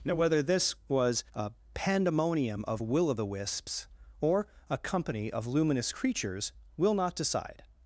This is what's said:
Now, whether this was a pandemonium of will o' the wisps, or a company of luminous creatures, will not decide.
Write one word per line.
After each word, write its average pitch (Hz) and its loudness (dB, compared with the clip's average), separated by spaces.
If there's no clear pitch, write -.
Now, 185 0
whether 160 4
this 175 2
was 123 2
a 104 -4
pandemonium 160 0
of 110 -2
will 139 2
o' 135 2
the 110 0
wisps, - -6
or 185 2
a 139 -2
company 127 -2
of 117 -4
luminous 139 2
creatures, 104 -4
will 202 2
not 180 0
decide. - -4